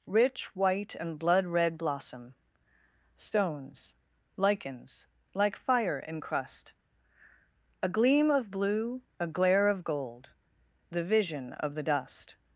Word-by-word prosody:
'Rich 235 0 +2
white 195 +1 +1
and 165 -2 -6
blood 175 +3 +4
red 170 -1 +1
blossom; 140 -5 -3 0.8
stones, 165 -10 -1 0.4
Lichens 160 -11 -1 0.2
like 205 +1 +2
fire 230 - +1
encrust; 160 -1 -3 1.1
A - - +2
gleam 265 +10 +5
of 270 -8 +2
blue, 215 +6 -1 0.2
a 175 - -1
glare 185 +4 +4
of 195 -4 0
gold, 130 -5 -5 0.6
The 170 0 -1
vision 170 -10 0
of 150 -1 -4
the 150 0 -4
dust. 145 -3 -1
180 Hz, 115 wpm, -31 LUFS, 150-205 Hz, 1.1 s, gleam